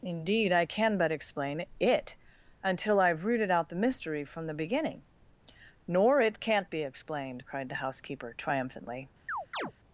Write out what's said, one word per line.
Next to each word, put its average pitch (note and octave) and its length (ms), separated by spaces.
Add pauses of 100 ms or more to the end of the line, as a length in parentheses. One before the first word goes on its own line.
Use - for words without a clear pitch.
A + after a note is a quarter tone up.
"Indeed, F#3 480
I F3 140
can G#3+ 320
but E3 140
explain D3 520 (160)
it, - 360 (480)
until G3 360
I've F3 240
rooted A3 280
out E3+ 180
the F3 60
mystery E3+ 500
from E3 220
the D3+ 80
beginning." G#3 480 (800)
"Nor A3 360
it A3 180
can't G#3 320
be D#3 100
explained," C3+ 640
cried C3+ 240
the C3+ 160
housekeeper, C3+ 480
triumphantly. C3 760 (840)